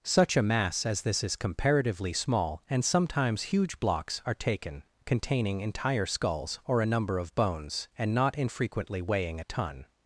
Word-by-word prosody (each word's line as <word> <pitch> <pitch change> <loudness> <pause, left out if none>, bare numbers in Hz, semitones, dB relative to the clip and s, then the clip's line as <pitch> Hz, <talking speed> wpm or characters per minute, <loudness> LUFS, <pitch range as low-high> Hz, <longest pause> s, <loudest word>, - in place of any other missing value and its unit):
Such 185 -1 +5
a 135 - +6
mass 105 -5 +2
as 110 -4 -1
this - - +1
is - - 0
comparatively 120 -10 +1
small, 80 -1 0
and 130 -2 +1
sometimes 145 - +2
huge 195 -3 +1
blocks - - -1
are - - 0
taken 70 0 -4 0.3
containing 115 -5 0
entire 105 +1 -1
skulls - - -2
or 120 -3 +3
a - - +3
number 110 -4 +1
of 85 -2 -6
bones, 85 -10 -1
and 110 -1 0
not 135 +3 +3
infrequently 110 -7 -3
weighing 90 -4 -1
a 80 - -9
ton. 65 -2 -6
110 Hz, 165 wpm, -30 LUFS, 95-130 Hz, 0.3 s, a